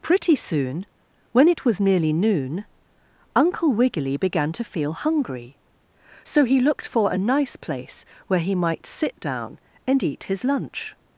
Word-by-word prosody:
Pretty 345 -1 +4
soon, 155 - -3 0.5
when 260 +6 +7
it 345 -1 +2
was 230 -7 +2
nearly 185 -6 +3
noon, 170 -1 0 0.7
Uncle 330 0 +4
Wiggily 175 - +1
began 160 -3 0
to 235 - -4
feel 155 -8 -4
hungry, 160 - -3 0.7
so 295 -3 +4
he 260 +1 +3
looked 295 +3 +1
for 215 -5 +1
a 185 - 0
nice 260 +8 +1
place - - -8 0.2
where 185 -2 +2
he 190 +4 -1
might 170 -2 -1
sit 315 - -3
down - - -6 0.3
and 265 0 +3
eat 140 - -3
his 195 +4 -4
lunch. 275 +1 -3
200 Hz, 155 wpm, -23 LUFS, 165-270 Hz, 0.7 s, when